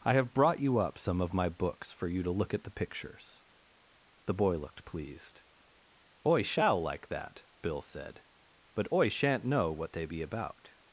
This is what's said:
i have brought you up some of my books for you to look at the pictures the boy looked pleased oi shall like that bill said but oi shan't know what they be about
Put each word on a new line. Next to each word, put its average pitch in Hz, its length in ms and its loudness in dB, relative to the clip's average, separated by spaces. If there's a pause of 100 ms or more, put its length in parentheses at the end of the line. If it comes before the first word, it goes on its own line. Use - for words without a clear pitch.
i 120 100 4
have 127 200 2
brought 147 260 6
you 135 200 4
up 87 180 0
some 90 240 0
of 87 120 0
my 90 140 2
books - 440 -4
for - 160 -6
you 90 160 -2
to 87 80 -2
look 98 220 0
at 104 100 -4
the 95 80 -12
pictures - 720 -10 (800)
the 101 80 -2
boy 92 240 2
looked 71 260 -10
pleased - 600 -12 (840)
oi 147 160 6
shall 135 400 2
like 73 280 -6
that - 360 -8 (160)
bill 73 200 -2
said - 420 -12 (500)
but - 180 -2
oi 165 180 4
shan't 135 360 0
know 120 260 2
what 78 240 -6
they 82 120 -4
be 80 160 -6
about 78 500 -8 (220)